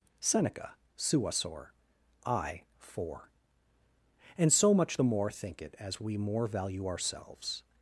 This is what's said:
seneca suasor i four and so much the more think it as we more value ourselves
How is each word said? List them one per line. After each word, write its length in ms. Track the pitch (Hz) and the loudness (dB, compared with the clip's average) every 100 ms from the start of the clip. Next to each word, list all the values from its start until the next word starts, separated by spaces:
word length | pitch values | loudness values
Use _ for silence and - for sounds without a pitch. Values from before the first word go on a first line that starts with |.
| _ _ | _ _
seneca 560 | - 220 151 - - - _ - | 0 2 2 -2 -14 -16 _ -6
suasor 720 | - 151 92 - 85 78 - _ _ _ _ _ | 2 2 2 -2 -4 -8 -16 _ _ _ _ _
i 380 | - 117 78 - _ _ | 0 0 0 -8 _ _
four 520 | - - 85 69 - _ _ _ _ _ _ _ _ _ - - | -14 -8 -8 -8 -16 _ _ _ _ _ _ _ _ _ -16 2
and 140 | 160 | 4
so 200 | - 208 | 6 6
much 260 | 196 165 - | 6 4 2
the 80 | |
more 280 | 131 107 104 | 2 2 -2
think 300 | - 98 80 | -4 -10 -10
it 140 | 78 - | -12 -10
as 200 | 101 - | -10 -6
we 180 | 107 104 | -4 -2
more 280 | 104 107 117 | -2 -2 0
value 400 | 101 95 95 95 | -2 -4 -4 -4
ourselves 800 | 87 - - - - - - _ _ | -4 -4 -6 -14 -12 -8 -8 _ _